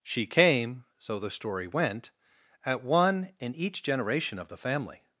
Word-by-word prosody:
She 120 -3 -2
came, 125 - +5
so 110 -2 -6
the 105 0 -6
story 95 -1 -6
went, 85 - -2 0.5
at 130 -1 -1
one 185 +6 +3
in 125 -1 -7
each 190 +3 -4
generation 135 - -1
of 90 - -11
the - - -15
family. - - -4
130 Hz, 160 wpm, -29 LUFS, 110-170 Hz, 0.5 s, came